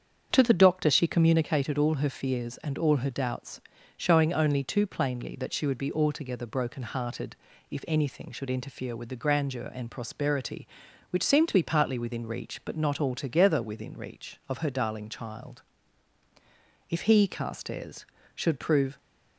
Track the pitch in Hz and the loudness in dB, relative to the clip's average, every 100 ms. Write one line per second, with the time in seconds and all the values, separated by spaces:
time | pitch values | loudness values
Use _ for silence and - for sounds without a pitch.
0 | _ _ _ - 240 175 185 - 151 - | _ _ _ 4 6 8 6 6 2 2
1 | 175 170 165 160 156 151 135 143 151 147 | 2 4 6 4 4 0 0 2 2 2
2 | 143 - 135 127 117 - 151 135 165 143 | -2 -2 -2 -2 -4 -6 -6 0 2 2
3 | 135 127 123 120 - - _ _ - _ | 2 -2 -4 -4 -10 -20 _ _ -20 _
4 | - 165 160 151 151 143 135 202 208 - | 4 6 6 2 2 2 0 0 0 0
5 | 135 123 - 123 127 - 147 127 139 156 | -2 -2 -6 -6 -6 -2 -2 -2 -4 0
6 | 151 - 127 123 117 131 120 - 120 135 | 0 0 -8 -6 -4 -2 -4 -6 -6 -4
7 | 120 - 120 - _ - _ 143 - 156 | -4 -6 -10 -12 _ -20 _ -10 -2 0
8 | 147 - - 123 127 127 131 - 127 117 | 0 -4 -14 -8 -4 -4 -6 -8 -8 -6
9 | 117 127 151 147 139 123 - - 117 - | -8 -4 0 0 0 -4 -8 -8 -8 -8
10 | 117 - 147 143 - - - - - - | -10 -4 -2 -2 -4 -10 -12 -20 -20 -20
11 | _ 180 - 285 330 190 - 160 - 127 | _ -2 2 4 4 2 4 2 2 -2
12 | 117 117 113 110 - - - 185 156 143 | -4 -4 -6 -6 -8 -10 -8 -2 -2 0
13 | 139 123 131 156 190 143 110 107 110 117 | -2 -2 -2 4 4 4 -2 -8 -8 -10
14 | 104 - - - - 131 156 127 113 110 | -12 -12 -16 -18 -8 -4 -2 0 -2 -4
15 | 107 - 113 110 - - _ _ _ _ | -10 -10 -10 -10 -14 -16 _ _ _ _
16 | _ _ _ _ _ _ _ _ _ 170 | _ _ _ _ _ _ _ _ _ -2
17 | - 214 196 - 139 - - 110 82 - | 4 6 4 0 -6 -6 -8 -8 -8 -14
18 | - _ _ - 170 143 - 147 135 - | -20 _ _ -4 -2 -2 2 2 2 -4
19 | _ _ _ | _ _ _